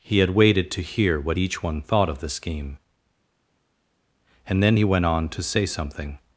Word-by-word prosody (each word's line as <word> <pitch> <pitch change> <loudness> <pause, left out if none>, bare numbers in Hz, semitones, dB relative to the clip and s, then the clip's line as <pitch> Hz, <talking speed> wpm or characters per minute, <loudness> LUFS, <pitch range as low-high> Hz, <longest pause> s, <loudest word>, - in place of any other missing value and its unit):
He 105 - -1
had 95 -1 +4
waited 105 -2 +4
to - - -4
hear 95 -6 0
what 80 +4 -3
each 90 0 -2
one 80 -3 -5
thought 100 +4 +1
of 75 -3 -7
the 80 -1 -8
scheme, 70 -2 -7 1.7
and 95 +1 +1
then 110 +2 +5
he 105 - +3
went 95 -4 +2
on 80 -1 0
to - - -8
say 100 +3 0
something. 75 -4 -7
90 Hz, 190 wpm, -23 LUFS, 80-100 Hz, 1.7 s, then